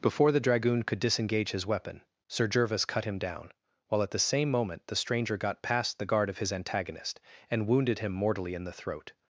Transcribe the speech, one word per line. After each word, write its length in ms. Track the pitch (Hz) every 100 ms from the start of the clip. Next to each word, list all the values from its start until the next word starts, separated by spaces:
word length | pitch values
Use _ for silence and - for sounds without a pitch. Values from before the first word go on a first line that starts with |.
Before 300 | 113 - 151
the 80 | 143
dragoon 420 | 123 120 120 120
could 180 | 113 104
disengage 520 | 117 - 107 110 104
his 160 | 95 92
weapon, 340 | 104 - - _ _ _
Sir 200 | - 110
Gervas 400 | 123 117 104 -
cut 180 | 117
him 140 | 107 98
down, 320 | 92 80 80 - _ _ _
while 120 | 107
at 80 | 101
the 80 | 98
same 320 | - 139 147
moment 380 | 123 104 85 -
the 80 |
stranger 420 | 104 - 120 117 104
got 240 | 104 -
past 380 | - 120 120 -
the 80 | 101
guard 200 | 110 101
of 120 | 95
his 120 | 98
antagonist, 680 | 95 92 101 87 80 - - _ - _
and 160 | 117 107
wounded 320 | 131 127 107
him 120 | 107
mortally 440 | 95 104 101 90
in 80 | 87
the 80 | 90
throat. 400 | - - 78 - _ _